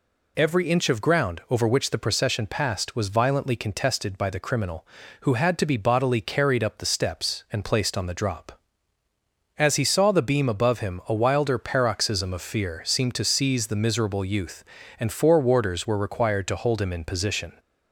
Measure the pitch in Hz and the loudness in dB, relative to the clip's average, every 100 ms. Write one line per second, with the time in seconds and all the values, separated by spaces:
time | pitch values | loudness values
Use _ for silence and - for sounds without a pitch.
0 | _ _ _ - 156 175 170 202 - 117 | _ _ _ 0 2 2 2 0 2 2
1 | 139 165 104 82 - 120 117 131 - - | 4 2 2 -4 -2 0 2 2 0 -2
2 | 113 - 131 - 107 - 143 101 - 123 | -2 0 0 -2 -4 -2 -2 -2 -4 -4
3 | 101 110 123 139 135 117 110 - 95 - | 0 2 2 0 -2 -4 -4 -2 -2 -2
4 | 104 95 98 92 - 120 92 82 _ - | -6 -4 -4 -4 -4 -2 -2 -6 _ -20
5 | - - - 120 170 175 151 127 120 123 | -20 -4 0 2 0 0 0 2 2 2
6 | 131 120 - - 143 123 107 - 87 - | 2 0 0 0 2 2 0 -2 -4 -2
7 | 101 80 - - _ 110 - 117 98 - | -2 -2 -6 -6 _ -6 0 0 0 -4
8 | 90 87 101 82 - - _ _ _ _ | -6 -2 -4 -4 -14 -20 _ _ _ _
9 | _ _ _ _ _ - 151 143 135 - | _ _ _ _ _ 0 2 2 2 4
10 | 202 185 120 143 135 101 120 120 101 90 | 4 4 2 0 0 2 0 0 -4 -6
11 | - 110 120 143 139 123 - 135 120 101 | -4 2 2 2 2 -2 0 0 0 0
12 | - 101 95 90 - 113 95 80 - - | -2 -2 -4 -6 -4 -4 -2 -6 -4 -2
13 | 123 - 107 - 135 127 107 104 113 110 | -2 -2 -2 0 0 0 -2 0 0 0
14 | 107 98 95 104 85 - - - - - | 0 -2 -2 -2 -4 -10 -20 -20 -20 -6
15 | 117 - 151 165 123 127 101 87 - 104 | -6 2 6 6 6 2 2 -4 -2 -2
16 | 101 - 113 101 92 98 120 110 98 87 | -2 0 0 0 -2 -2 -2 0 -2 -4
17 | 82 90 101 - 82 - _ _ _ | -6 -4 -2 -4 -8 -16 _ _ _